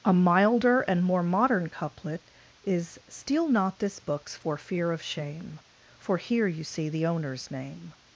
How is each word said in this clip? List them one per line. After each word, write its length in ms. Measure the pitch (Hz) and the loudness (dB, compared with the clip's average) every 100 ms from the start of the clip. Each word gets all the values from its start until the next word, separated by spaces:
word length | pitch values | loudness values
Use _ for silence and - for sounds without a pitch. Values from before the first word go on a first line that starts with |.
A 100 | 214 | 4
milder 680 | 180 180 180 208 240 247 247 | 6 6 6 6 4 4 4
and 220 | - 175 | 2 2
more 200 | 180 180 | 2 2
modern 440 | 175 185 254 208 165 | 2 2 4 2 -2
couplet, 640 | - 151 - 165 165 _ - - _ | -6 -8 -6 -8 -8 _ -20 -20 _
is 360 | - 175 170 - - | -2 -2 -2 -14 -20
"Steal 400 | - - 294 330 | -16 -2 0 2
not 320 | 226 190 - | 2 0 -2
this 200 | 202 - | -6 -4
books 360 | - 147 - | -6 -6 -6
for 220 | - 160 147 | -8 -6 -6
fear 340 | - 180 170 | -4 -2 -2
of 100 | 160 | -2
shame, 580 | - - 147 156 175 156 _ _ - - | -6 -8 -8 -10 -14 -16 _ _ -20 -14
For 180 | - 175 | -4 -4
here 300 | - 233 208 | 0 0 0
you 160 | 160 | -2
see 260 | 156 - 156 | -8 -6 -4
the 160 | 156 | -2
owner's 460 | 160 170 147 127 - | 0 0 -4 -8 -10
name." 420 | 135 135 170 170 - _ | -10 -10 -12 -16 -20 _